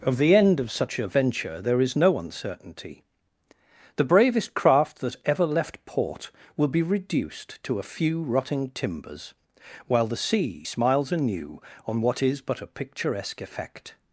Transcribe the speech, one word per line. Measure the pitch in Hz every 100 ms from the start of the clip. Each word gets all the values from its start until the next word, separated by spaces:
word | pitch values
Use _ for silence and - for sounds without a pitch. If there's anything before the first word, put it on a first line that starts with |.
Of | 147 123
the | 151
end | 202 196 156
of | 120
such | - 127 -
a | 104
venture | 139 131 - 98 82
there | 110 123
is | 131
no | 147 180 131
uncertainty. | 85 - 104 87 87 80 85 71 _ _ _ _ _ - _ _ - -
The |
bravest | 135 180 254 226 -
craft | - 160 135 156 -
that | 127 -
ever | - 147
left | 165 156 - -
port | - - 87 - - _ - -
will | 147
be | 165
reduced | 165 202 - 151 82 - - -
to | - 107
a |
few | - - 156 165
rotting | 151 135 127 139 131
timbers, | - 113 80 - 76 - _ _ _ - -
while | - 123 113
the | 113
sea | - 220 135 76
smiles | 78 - 120 135 135
anew | 170 131 92 73 78 - -
on | - 113
what | 117 120
is | 131 139
but | - 123
a | 123
picturesque | - 135 - 156 101 - -
effect. | 98 - - - - - _